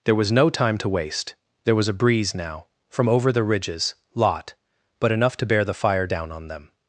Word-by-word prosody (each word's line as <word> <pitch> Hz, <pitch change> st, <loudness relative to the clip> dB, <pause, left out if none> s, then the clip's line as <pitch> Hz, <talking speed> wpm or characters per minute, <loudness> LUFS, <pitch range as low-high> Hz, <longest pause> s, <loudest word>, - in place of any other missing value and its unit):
There 110 Hz, -, +4 dB
was 110 Hz, -1 st, +1 dB
no 135 Hz, +7 st, +6 dB
time 115 Hz, -8 st, 0 dB
to 100 Hz, -, -3 dB
waste; 85 Hz, -5 st, -4 dB, 0.3 s
there 115 Hz, -, +4 dB
was 110 Hz, -1 st, +2 dB
a 110 Hz, -, -1 dB
breeze 110 Hz, -2 st, +2 dB
now 80 Hz, -3 st, -9 dB, 0.2 s
from 125 Hz, -, 0 dB
over 125 Hz, +3 st, +3 dB
the 120 Hz, -2 st, +1 dB
ridges, 100 Hz, -6 st, -1 dB, 0.2 s
lot, -, -, 0 dB, 0.4 s
but 115 Hz, -, +2 dB
enough 125 Hz, +3 st, +1 dB
to -, -, -3 dB
bear 105 Hz, -2 st, +3 dB
the 100 Hz, -1 st, -4 dB
fire 95 Hz, -4 st, 0 dB
down 80 Hz, -3 st, -5 dB
on 80 Hz, 0 st, -13 dB
them. 75 Hz, -1 st, -13 dB
105 Hz, 220 wpm, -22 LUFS, 95-115 Hz, 0.4 s, no